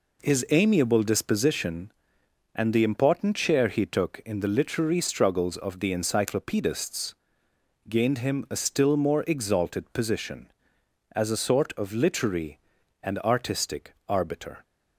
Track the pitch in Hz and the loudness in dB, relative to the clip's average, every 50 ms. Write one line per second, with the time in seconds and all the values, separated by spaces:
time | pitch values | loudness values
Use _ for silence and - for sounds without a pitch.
0 | _ _ _ _ - 147 143 127 - - 147 160 208 220 214 170 131 117 117 113 | _ _ _ _ 0 0 0 0 2 2 4 4 4 4 4 4 4 4 4 4
1 | 107 107 110 - - - 110 101 120 151 151 - - 87 82 85 92 110 _ _ | 4 2 0 0 0 0 0 2 2 0 0 0 -4 -4 -6 -6 -10 -14 _ _
2 | _ _ _ _ _ _ _ _ _ _ _ - 113 113 110 117 110 107 107 - | _ _ _ _ _ _ _ _ _ _ _ -2 0 2 4 4 2 2 2 4
3 | 135 143 170 - - 202 208 - - - 165 135 123 107 - 117 101 - - 104 | 4 4 4 2 0 -2 -2 0 0 2 4 4 2 2 2 0 -2 0 0 0
4 | 92 - - - _ 110 104 101 98 101 104 123 156 - - - 160 156 170 180 | 0 -2 -4 -14 _ -8 -6 -4 -2 0 0 0 0 0 -2 -2 0 0 0 0
5 | - - - - 120 98 90 90 87 90 87 - - 98 90 92 104 98 92 87 | -2 -4 0 2 2 2 2 0 -2 -2 -4 -6 -8 -8 -6 -2 -2 -2 -2 -2
6 | 87 - - 104 104 - - 98 _ - - 214 135 82 73 - - - - - | -2 0 0 0 0 0 -4 -6 _ -2 -4 -2 -2 -2 -4 -4 -8 -10 -8 -10
7 | - - - _ _ _ _ _ _ _ _ _ _ _ _ _ _ 107 107 113 | -10 -10 -12 _ _ _ _ _ _ _ _ _ _ _ _ _ _ -2 0 0
8 | 117 127 143 120 120 135 139 139 - _ 110 - - - _ - 139 143 147 147 | 2 2 0 -2 -2 -4 -4 -4 -6 _ -8 -6 -6 -4 _ 2 4 4 4 2
9 | 143 143 147 151 - - 165 139 110 98 104 90 85 82 - 98 82 _ _ - | 2 2 0 0 0 -2 -4 -4 0 0 2 2 2 0 -2 -8 -8 _ _ -4
10 | 113 110 104 - - - - 60 58 _ _ _ _ _ _ _ _ _ _ _ | -2 -2 -2 -2 -4 -10 -12 -14 -14 _ _ _ _ _ _ _ _ _ _ _
11 | _ _ - 110 110 107 110 - - - 127 135 156 - - - 107 95 107 113 | _ _ -4 -2 -2 0 -2 -4 0 2 2 2 2 -2 -4 -8 -6 -4 0 2
12 | 139 185 - - - 107 90 85 80 76 73 _ _ _ _ _ _ _ _ _ | 2 2 2 0 -2 0 0 -2 -4 -6 -10 _ _ _ _ _ _ _ _ _
13 | - 98 98 98 - 107 123 120 - - 98 - - - - 71 _ - _ _ | -6 -6 -6 -2 2 2 2 2 0 -4 -4 -4 -4 -6 -6 -10 _ -16 _ _
14 | _ - 101 95 87 80 82 _ - 76 67 - _ _ _ _ _ _ _ | _ -2 0 0 0 -2 -6 _ -10 -14 -14 -16 _ _ _ _ _ _ _